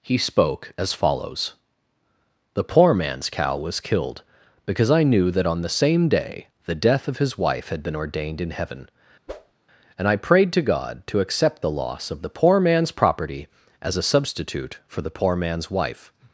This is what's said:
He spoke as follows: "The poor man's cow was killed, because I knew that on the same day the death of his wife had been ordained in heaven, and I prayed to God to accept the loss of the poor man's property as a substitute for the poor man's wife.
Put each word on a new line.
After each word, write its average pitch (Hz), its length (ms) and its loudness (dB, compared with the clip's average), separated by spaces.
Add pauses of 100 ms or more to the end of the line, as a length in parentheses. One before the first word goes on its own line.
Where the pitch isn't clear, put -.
He 127 160 0
spoke - 600 0
as 95 140 -2
follows: - 600 -2 (1000)
"The 101 80 0
poor 165 320 6
man's 69 340 -4
cow 69 260 -2
was 78 240 -6
killed, 73 440 -4 (420)
because 107 240 2
I 160 140 6
knew 107 260 6
that 90 160 0
on 85 160 0
the 85 80 -6
same 165 400 2
day - 380 -2 (180)
the 87 80 -4
death 113 340 2
of 135 120 -6
his 139 180 0
wife 71 320 -2
had 76 140 -6
been 78 120 -4
ordained 78 460 -6
in 87 80 -4
heaven, 67 400 -8 (1080)
and 98 120 2
I 104 80 2
prayed 180 340 4
to 175 100 0
God 65 460 -2
to 104 120 0
accept - 440 0
the 82 80 0
loss 65 400 -6
of 76 140 -8
the 90 60 -8
poor 185 300 4
man's 165 300 2
property 76 560 0 (340)
as 90 160 -4
a 90 60 0
substitute - 880 -2
for - 160 -8
the 78 80 -6
poor 92 240 0
man's 85 340 -4
wife. 85 420 -4 (220)